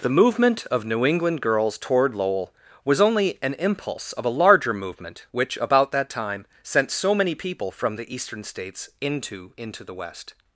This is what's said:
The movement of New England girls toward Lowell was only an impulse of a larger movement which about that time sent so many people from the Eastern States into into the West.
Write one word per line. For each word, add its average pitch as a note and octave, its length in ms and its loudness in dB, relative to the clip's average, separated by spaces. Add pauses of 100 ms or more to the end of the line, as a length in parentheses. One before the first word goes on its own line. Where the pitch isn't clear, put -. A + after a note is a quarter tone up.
The B2+ 80 0
movement A#3 600 4
of B2 120 0
New A2+ 220 0
England E3 360 0
girls A2 360 0
toward B2+ 380 2
Lowell F#2+ 360 -2 (320)
was C#3 160 2
only G#3 440 4
an C3+ 160 -2
impulse - 540 -4
of A#2 120 -6
a A#2+ 100 0
larger D#3+ 380 6
movement F2+ 580 -8
which B2 260 -2
about C3+ 340 4
that C#3 180 -2
time G2+ 380 -6 (160)
sent C3+ 260 2
so - 240 0
many F#3+ 220 0
people D3+ 340 -6
from G#2+ 280 -4
the B2 180 -10
Eastern A2 300 -8
States - 480 -10 (100)
into B2+ 560 -6
into A2+ 260 -12
the F#2 120 -12
West. F2 400 -12 (220)